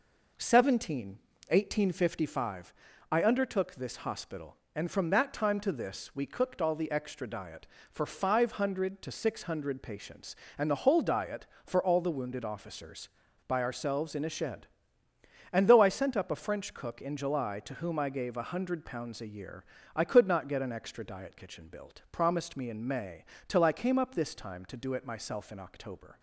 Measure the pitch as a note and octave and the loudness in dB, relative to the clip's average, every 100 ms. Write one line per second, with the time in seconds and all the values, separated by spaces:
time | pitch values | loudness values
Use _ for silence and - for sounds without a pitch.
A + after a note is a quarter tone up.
0 | _ _ _ - - A#3 C4+ A#3+ - C#3 | _ _ _ -12 6 8 8 2 0 -6
1 | G2 G2 _ _ - F3+ G#3 - G3 E3+ | -6 -14 _ _ 2 2 2 0 0 2
2 | F3 - D3+ C#3+ A#2 F#2 F2 _ - - | 0 2 -2 0 -4 -6 -12 _ -20 -20
3 | - E3 G3+ B3 B3+ G3+ F3 - B2+ - | -2 2 4 2 0 0 -2 -4 -8 -6
4 | C3 G2+ - F#2+ D2+ - _ D3 E3+ G3+ | -6 -6 -8 -10 -12 -16 _ -6 -2 0
5 | E3+ G3 C#4 - G#3 G3+ G#3 C3+ G2 - | 2 2 0 -2 -2 0 -2 -4 -6 -8
6 | - C#3 C#3+ - B3 - D#3+ D#3 D#3 D3 | -10 -6 -6 -2 -2 0 -2 0 -2 -2
7 | - - A#2 G#2+ F#2 D#2+ - - - - | -4 -10 -8 -6 -8 -14 -18 -20 -16 -4
8 | D3+ - F#3+ A3 A#3+ - G3+ F#3 F#3+ G3+ | -4 -2 2 4 2 0 -2 0 -2 -4
9 | - - A3 A3 - D#3 C#3+ C3 - G2+ | -12 -2 -2 -2 -6 -4 -2 -4 -6 -10
10 | - - - - - - D3+ C#3+ C4 E4 | -10 -14 -16 -16 -16 -4 0 4 6 6
11 | F3+ A#2 F2 A#2 - - - F3+ F#3 F3 | 4 0 0 -6 -12 -20 0 2 4 2
12 | F3 C#3+ B2+ B2+ A2+ G#2 G#2 - D#2+ - | 2 -2 -4 -4 -4 -6 -10 -14 -14 -16
13 | - _ _ _ - B2+ B2 B2+ D3 C#3 | -18 _ _ _ -2 0 0 -2 -2 -2
14 | D#3+ D3 D#3 - D3 G2 - _ _ _ | -2 -4 -4 -2 -6 -6 -14 _ _ _
15 | _ _ - - - F#3 G3 A#3 G3 - | _ _ -20 -20 -2 2 8 10 10 4
16 | C#4 A#3 - D3 - G#3 - - B2 - | 0 0 -2 -4 -2 -4 -4 -8 -8 -6
17 | C#3 C#3+ C#3 D3 A#2 G2+ - - E3+ D#3 | -6 -4 -2 0 -2 -4 -8 -6 -4 -2
18 | C#3+ C3+ B2 A#2+ A#2 F3+ F3+ E3+ - B2 | -2 -2 -4 -4 -4 -4 -2 -4 -6 -8
19 | A#2+ A2+ A2+ G#2 F2+ F2 - - - - | -8 -8 -10 -8 -10 -12 -16 -20 -8 -2
20 | E3+ - F#3+ E3+ C3+ C#3 C3 A2+ - - | 8 8 8 0 2 -2 -2 -4 -8 -10
21 | G#2 F#2+ F#2 - F#2 - D#2+ C#2 C#2+ - | -10 -10 -12 -14 -16 -16 -14 -16 -16 -20
22 | _ - E3+ F3 - C#3 B2 G#2+ A#2+ C3 | _ 0 2 2 -2 -6 -6 -4 -2 -2
23 | G2 E2 - - - F#3 E3 D#3 B3 C4 | -4 -10 -18 -20 0 4 4 4 0 2
24 | B3+ - D3 - G2+ F2+ F#2 B2 C3 B2+ | 0 -2 -2 -4 -10 -10 -10 -8 -4 -4
25 | C3+ A2 - G#2+ - G2+ F#2 - G#2+ F2+ | -4 -10 -6 -8 -8 -14 -14 -14 -12 -12
26 | D#2+ - | -16 -20